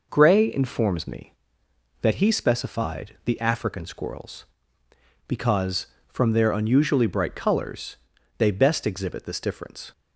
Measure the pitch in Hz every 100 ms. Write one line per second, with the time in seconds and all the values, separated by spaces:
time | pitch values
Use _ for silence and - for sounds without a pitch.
0 | _ - 151 202 220 - 131 - 110 85
1 | - 55 - _ _ _ _ _ _ _
2 | 113 101 208 214 - 120 117 - 82 -
3 | - - - 113 113 117 113 - 85 -
4 | 60 65 - - - _ _ _ _ _
5 | _ _ - 117 123 101 95 92 - _
6 | _ - 117 110 110 98 107 131 147 139
7 | 113 101 85 - 220 160 52 - - -
8 | _ _ _ _ 107 101 135 160 113 90
9 | 92 - - - 104 - - - - _
10 | _